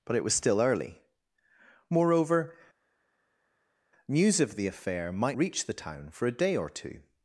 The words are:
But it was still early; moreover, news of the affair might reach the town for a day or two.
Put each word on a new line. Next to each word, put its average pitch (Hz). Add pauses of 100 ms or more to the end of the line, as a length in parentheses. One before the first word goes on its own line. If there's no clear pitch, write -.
But 120
it 107
was 107
still 104
early; 110 (840)
moreover, 165 (1500)
news 170
of 107
the 98
affair 90
might 120
reach -
the -
town 73
for -
a 120
day 180
or 80
two. - (220)